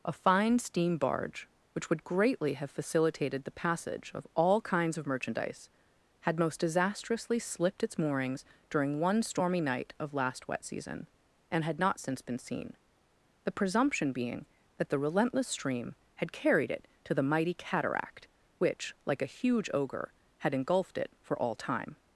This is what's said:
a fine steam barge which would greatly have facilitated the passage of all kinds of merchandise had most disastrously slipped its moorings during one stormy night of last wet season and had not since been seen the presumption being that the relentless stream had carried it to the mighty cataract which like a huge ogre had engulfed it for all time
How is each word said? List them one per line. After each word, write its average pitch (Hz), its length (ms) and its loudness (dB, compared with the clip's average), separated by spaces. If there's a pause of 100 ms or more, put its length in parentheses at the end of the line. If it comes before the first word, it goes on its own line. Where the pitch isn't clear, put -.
a 160 100 -4
fine 208 440 4
steam 175 400 0
barge - 500 -2 (260)
which - 180 -4
would 160 120 0
greatly 185 520 0
have 139 160 -8
facilitated 151 720 0
the - 140 -10
passage - 580 -4
of - 100 -8 (100)
all 185 240 6
kinds 170 380 2
of 151 80 -6
merchandise - 640 -4 (520)
had 165 180 2
most 165 200 2
disastrously 190 800 0
slipped - 460 -2
its - 160 -4
moorings 135 440 0 (280)
during 143 280 2
one 190 220 2
stormy 180 400 0
night 131 380 -2
of 143 160 -6
last 131 320 -2
wet - 180 -6
season - 420 -8 (440)
and 165 120 2
had 156 140 -2
not 185 220 0
since - 240 -6
been - 160 -4
seen - 360 -8 (680)
the 202 80 -2
presumption 202 600 2
being 120 360 -6 (300)
that 175 120 -2
the 147 80 2
relentless 202 500 2
stream - 480 -4 (200)
had 175 160 -4
carried 196 400 2
it - 160 -6 (160)
to - 100 -4
the 139 100 2
mighty 160 300 2
cataract - 720 -4 (300)
which - 380 0 (100)
like 147 160 0
a 131 160 -6
huge 240 340 0
ogre - 420 -2 (240)
had 143 180 -2
engulfed 175 420 0
it - 240 -4
for - 160 -4
all 117 160 0
time 127 420 -4 (200)